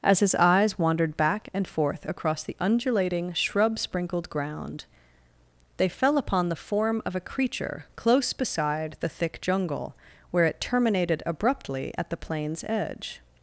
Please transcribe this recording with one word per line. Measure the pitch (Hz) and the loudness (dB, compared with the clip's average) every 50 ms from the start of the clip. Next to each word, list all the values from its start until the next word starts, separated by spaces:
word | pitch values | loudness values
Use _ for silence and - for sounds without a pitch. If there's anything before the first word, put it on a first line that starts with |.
| - | 6
As | - 196 - | 4 6 6
his | 208 196 - | 4 2 4
eyes | - 175 175 180 190 208 214 - - | 4 6 6 6 6 4 2 2 2
wandered | 170 160 165 160 165 156 151 | 2 2 4 2 0 0 2
back | - 156 151 185 214 - - - | 0 0 2 0 -2 -6 -6 -4
and | 196 190 | -4 -4
forth | - - - 151 143 156 156 - | -2 0 0 0 0 0 -4 -6
across | - 175 - - 160 156 - | -8 -8 -2 -2 -2 -2 -2
the | - - - _ | -6 -10 -6 _
undulating, | 175 196 226 240 - 262 240 208 185 180 180 175 175 180 | 0 2 2 2 2 2 2 2 2 2 0 -2 -2 -4
shrub | 170 - - - - 202 214 226 226 - | -4 -4 -4 0 2 2 2 2 2 -2
sprinkled | - - - 180 180 175 - 175 170 - | -6 -4 -2 -4 -2 -2 -2 -4 -4 -4
ground | - 151 143 151 151 151 147 139 - 151 - _ _ _ _ _ _ _ _ _ _ _ _ _ _ _ _ _ _ | -4 -4 -4 -4 -6 -8 -8 -8 -10 -12 -14 _ _ _ _ _ _ _ _ _ _ _ _ _ _ _ _ _ _
they | - 185 180 | 0 0 0
fell | - - 254 277 302 | 0 2 2 4 4
upon | 294 - - - 185 175 175 | 2 2 2 0 2 2 0
the | 170 | -2
form | - - - 208 208 220 220 226 220 - | -4 -4 -2 0 0 2 2 0 -2 -2
of | 190 175 | -4 -4
a | 185 | -4
creature | - - - - 269 254 - - - - - - - - - | -6 -4 -2 -2 -2 -2 -2 -4 -4 -6 -6 -8 -12 -16 -18
close | - - 233 240 277 262 - | -2 4 4 4 4 4 0
beside | - - 262 - - - 151 147 147 156 160 156 156 - | -2 -4 -4 -2 0 0 0 0 0 -2 -4 -6 -6 -6
the | - | -6
thick | 160 - - 170 165 - - | -6 -2 -2 -4 -4 -4 -4
jungle | - - 185 196 190 160 147 135 127 - - - - - - - - _ | -2 0 0 0 0 -2 -2 -4 -4 -8 -10 -14 -20 -20 -20 -20 -12 _
where | - 175 170 | 2 2 2
it | 160 - - | 2 2 -2
terminated | - - 240 247 247 226 202 185 180 170 165 147 - | -4 0 2 2 4 4 4 2 2 2 0 -2 -2
abruptly | 165 160 - - 240 277 - - - 135 131 135 117 - | -6 -4 0 0 0 0 0 -6 -6 -4 -4 -4 -4 -4
at | - - _ | -6 -4 _
the | 170 | -6
plain's | - - - 160 156 151 151 160 - - | -8 -4 -6 -4 -2 -2 -4 -4 -6 -4
edge. | - 220 214 160 - - - - - - - - _ _ _ | -4 -2 -2 -2 -4 -6 -8 -10 -12 -12 -14 -20 _ _ _